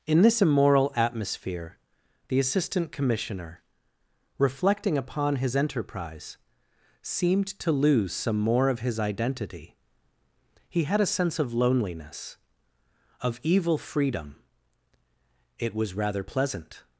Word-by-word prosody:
In 160 +4 +6
this 230 0 +6
immoral 140 -4 +5
atmosphere 105 -7 -3 0.5
the 130 - +2
Assistant 170 +5 0
Commissioner, 110 - -3 0.8
reflecting 145 +4 +2
upon 145 +2 -2
his 130 0 -1
enterprise, 110 - -4 0.6
seemed 190 +2 +1
to 165 - 0
lose 135 - +3
some 110 -2 -1
more 120 +5 +3
of 120 -3 -2
his 120 -3 -2
identity. 110 +2 -4 0.9
He 170 -2 +1
had 210 +8 +1
a 200 - +3
sense 175 -3 0
of 125 -6 -1
loneliness, 115 -11 -1 0.8
of 120 -1 -2
evil 170 -2 +3
freedom. 120 - -3 1.2
It 115 -2 -3
was 110 -4 -2
rather 105 -2 -2
pleasant. 130 - -4
130 Hz, 115 wpm, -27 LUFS, 105-150 Hz, 1.2 s, In